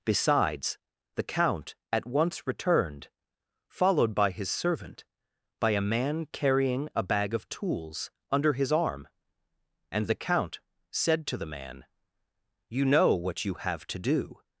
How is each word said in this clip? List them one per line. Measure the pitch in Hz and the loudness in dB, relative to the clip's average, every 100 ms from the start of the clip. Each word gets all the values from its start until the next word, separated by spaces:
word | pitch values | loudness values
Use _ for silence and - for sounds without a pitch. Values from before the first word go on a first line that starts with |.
Besides, | - 104 - 147 85 73 - - _ _ _ | 0 2 4 4 2 0 -6 -8 _ _ _
the | - | -6
count | - - 170 87 - - _ | -4 0 0 0 -6 -18 _
at | 113 | -4
once | 127 135 170 - - | 0 0 0 0 -6
returned, | 120 185 160 85 71 - _ _ _ _ _ _ | -4 2 2 2 -6 -16 _ _ _ _ _ _
followed | - 185 165 117 | 0 2 4 2
by | 107 101 | 2 0
his | 90 95 | 0 -4
servant | - 175 147 - - - _ _ _ _ _ | -2 -2 -2 -6 -16 -20 _ _ _ _ _
by | 113 | 2
a | 101 | 2
man | 101 113 135 156 156 | 2 0 0 -2 -4
carrying | - 139 135 135 127 151 | -2 2 4 2 0 -2
a | 113 | -4
bag | 98 104 104 | 0 0 0
of | 113 - | -2 -4
tools | - 196 107 80 78 - _ _ | -6 -2 -2 -4 -10 -12 _ _
under | 139 147 | 0 0
his | 131 131 | 0 0
arm. | 156 151 71 71 _ _ _ _ _ _ _ _ | 2 0 -4 -12 _ _ _ _ _ _ _ _
And | 101 104 | -4 -2
the | |
count | 110 - 175 92 - _ _ _ | -2 0 0 -2 -8 _ _ _
said | - - 160 151 | -4 0 0 -2
to | 107 | -4
the | |
man: | 80 71 65 65 - _ _ _ _ _ _ _ _ | -4 -6 -10 -12 -18 _ _ _ _ _ _ _ _
"You | 120 | 0
know | 135 147 175 | 4 6 6
what | 92 90 85 | 4 0 -2
you | 101 | -4
have | 87 95 82 - | -2 -4 -4 -6
to | 95 | -6
do?" | 104 151 87 - _ _ | 0 0 -2 -12 _ _